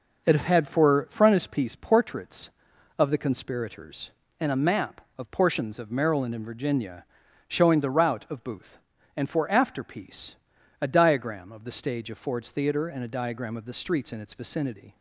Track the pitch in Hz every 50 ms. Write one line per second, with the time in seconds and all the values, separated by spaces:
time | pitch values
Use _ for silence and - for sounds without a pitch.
0 | _ _ _ _ _ 170 156 147 - - 180 170 151 - - 165 156 147 139 143
1 | 135 - - - 208 220 208 180 - - - 147 135 110 - _ - - 220 226
2 | 226 - - 113 90 _ - - - - _ _ _ _ _ _ _ _ _ -
3 | 156 139 147 147 - 143 127 - - - 127 123 117 104 - - 78 78 - -
4 | - - _ _ _ _ _ _ 165 147 135 131 143 170 196 208 143 - - -
5 | _ _ _ - 127 _ - - 185 170 - - 123 107 104 - 113 104 117 131
6 | 147 165 160 143 131 120 117 113 107 113 117 117 131 - 185 135 110 92 87 87
7 | - _ _ _ _ _ _ _ _ _ - - 175 170 165 151 139 135 131 156
8 | 170 156 123 104 - _ 156 123 _ 131 110 87 - - - _ _ _ _ _
9 | _ _ _ 147 139 - - 165 151 - 190 233 269 - - - 113 - - 110
10 | 92 - - - - - - _ _ _ _ _ _ _ _ _ 147 135 131 170
11 | 170 165 147 127 113 113 107 95 90 95 113 107 110 120 - - - 143 123 117
12 | 110 110 113 - - 143 123 120 113 - - 147 143 143 143 147 160 170 151 131
13 | 123 113 117 127 120 120 117 113 127 110 113 117 107 123 120 - - - 180 147
14 | 123 - 120 110 107 - - - - - - 165 143 131 110 - - 104 _ _